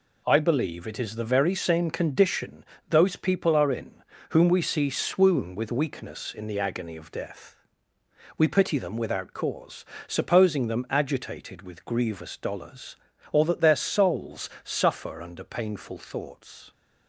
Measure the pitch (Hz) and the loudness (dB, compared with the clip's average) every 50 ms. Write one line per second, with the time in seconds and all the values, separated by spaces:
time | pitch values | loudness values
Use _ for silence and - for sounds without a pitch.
0 | _ _ _ _ _ 123 135 160 156 170 156 131 107 87 85 87 87 110 107 - | _ _ _ _ _ 2 2 4 4 4 2 2 0 -2 -4 -6 -8 -8 -6 -4
1 | 117 101 107 110 113 110 127 131 143 170 196 - - - 170 170 175 165 - - | -6 -6 -4 -6 -2 2 2 4 4 2 0 -2 0 0 2 2 2 -2 -2 -2
2 | 170 160 135 131 196 180 - - 190 - - - - - - - _ _ - 156 | -2 0 4 4 2 4 2 -6 -8 -10 -12 -18 -20 -20 -20 -20 _ _ 4 4
3 | 180 196 - - - 190 185 180 - 170 156 151 147 143 127 82 64 - - - | 4 4 0 -4 -2 -2 -2 0 0 2 4 4 2 2 0 -4 -6 -12 -18 -20
4 | _ _ - - - _ - 156 170 175 175 185 156 - - 160 147 139 - - | _ _ -20 -20 -20 _ 4 4 6 6 4 2 0 0 -2 0 -2 -2 -2 -4
5 | - - - - 190 190 180 139 87 87 92 98 113 107 120 123 156 156 - - | -6 -6 2 4 4 4 4 2 -2 -4 -4 -6 -4 -2 0 -2 -2 -2 -4 -10
6 | - 82 76 - - - - - 107 107 104 101 101 98 90 - 87 82 82 80 | -12 -12 -12 -10 -12 -10 -8 -8 -6 -4 -2 -2 -2 -2 -4 -6 -8 -8 -10 -12
7 | 78 - - 104 87 - - - - - _ _ _ _ _ _ _ _ _ _ | -12 -10 -8 -8 -8 -8 -12 -20 -20 -20 _ _ _ _ _ _ _ _ _ _
8 | _ _ _ _ - - - - 160 - - 196 190 - - 123 95 87 104 117 | _ _ _ _ -20 -20 0 0 0 2 4 2 2 2 0 -4 -4 -4 -4 -4
9 | 113 101 110 95 92 - _ - - 147 101 69 62 - - - - - - - | -2 -2 -2 -4 -4 -8 _ -4 -4 -4 -4 -6 -14 -16 -18 -20 -18 -16 -16 -18
10 | - - - - - - 170 185 190 175 139 143 123 110 113 120 127 - 135 143 | -12 -4 -4 -4 2 6 8 8 8 6 4 0 -2 0 0 -2 -2 0 0 0
11 | 147 131 143 120 - - 87 73 - - 95 87 101 90 87 - _ - 120 117 | 0 0 -2 -4 -2 -6 -10 -10 -10 -12 -14 -12 -12 -14 -14 -14 _ -2 0 0
12 | 123 113 104 92 87 - - - - 104 101 95 73 - - 131 - - - _ | 0 0 -2 -6 -10 -14 -12 -6 -6 -6 -6 -6 -8 -12 -14 -16 -16 -18 -18 _
13 | _ _ _ _ _ - - 151 156 156 170 - 160 156 151 - - - - - | _ _ _ _ _ 0 2 2 4 4 2 4 4 4 4 4 0 -2 2 4
14 | 196 185 151 104 71 64 - - - - - - _ - - - - 165 - - | 4 4 4 0 -4 -10 -12 -12 -14 -14 -14 -18 _ -10 -2 2 2 2 0 0
15 | - 85 80 80 85 87 87 87 92 _ - - 113 107 107 98 - - 92 85 | -12 -12 -10 -10 -12 -12 -12 -14 -14 _ -6 -6 -4 -4 -6 -8 -8 -12 -14 -14
16 | - - - 117 85 69 67 _ - - - - - - _ _ _ _ _ _ | -12 -8 -8 -8 -8 -8 -14 _ -20 -20 -20 -20 -20 -20 _ _ _ _ _ _
17 | _ | _